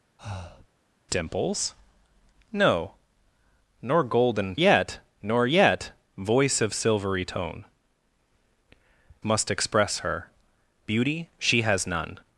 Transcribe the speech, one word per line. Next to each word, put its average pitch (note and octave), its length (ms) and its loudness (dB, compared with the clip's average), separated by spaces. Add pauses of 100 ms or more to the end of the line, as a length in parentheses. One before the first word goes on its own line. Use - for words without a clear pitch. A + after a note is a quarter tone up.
(1080)
"Dimples?" F#2+ 640 -4 (760)
No; C#3+ 420 2 (880)
nor D3 220 2
"golden A2 520 0
yet," D#3 440 2 (220)
Nor A#2+ 260 0
yet C#3+ 440 2 (260)
"voice A#2+ 420 2
of G#2+ 140 0
silvery G2 500 -2
tone"; E2+ 420 -8 (1600)
Must G#2+ 280 0
express - 480 0
her, E2+ 320 -6 (560)
Beauty C#3+ 420 -2 (100)
she - 220 2
has G#2+ 260 2
none. E2 320 -4 (180)